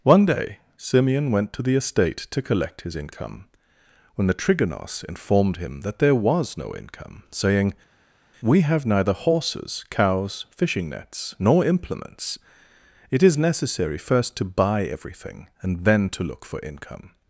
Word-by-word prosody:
One 200 Hz, +3 st, +8 dB
day 150 Hz, -, -1 dB, 0.2 s
Simeon 130 Hz, +2 st, +2 dB
went 105 Hz, -2 st, 0 dB
to -, -, -6 dB
the 130 Hz, +1 st, +1 dB
estate 135 Hz, 0 st, 0 dB
to -, -, -2 dB
collect -, -, -3 dB
his 85 Hz, -1 st, -9 dB
income, 75 Hz, -2 st, -11 dB, 0.7 s
when 100 Hz, -, 0 dB
the 95 Hz, -, +3 dB
trigonos 195 Hz, -, -1 dB
informed 100 Hz, -3 st, 0 dB
him 70 Hz, -5 st, -10 dB
that 105 Hz, +1 st, -7 dB
there 145 Hz, -1 st, +6 dB
was 115 Hz, -2 st, +1 dB
no -, -, -9 dB
income, -, -, -16 dB
saying: 100 Hz, 0 st, +1 dB, 0.7 s
"We 175 Hz, -, +5 dB
have 160 Hz, -4 st, +2 dB
neither 100 Hz, -2 st, +2 dB
horses, 165 Hz, -, -1 dB
cows, 95 Hz, 0 st, 0 dB
fishing 100 Hz, -, -2 dB
nets, -, -, -9 dB
nor 110 Hz, -, +5 dB
implements; 180 Hz, +3 st, -3 dB, 0.7 s
it 130 Hz, -, +1 dB
is 185 Hz, -5 st, +8 dB
necessary 145 Hz, -, 0 dB
first 125 Hz, +5 st, 0 dB
to 95 Hz, -, -4 dB
buy 100 Hz, +2 st, +1 dB
everything, -, -, -10 dB
and 90 Hz, -1 st, -4 dB
then 105 Hz, -2 st, +5 dB
to -, -, -3 dB
look -, -, -10 dB
for -, -, -9 dB
income." 75 Hz, -1 st, -14 dB
105 Hz, 155 wpm, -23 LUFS, 95-145 Hz, 0.7 s, One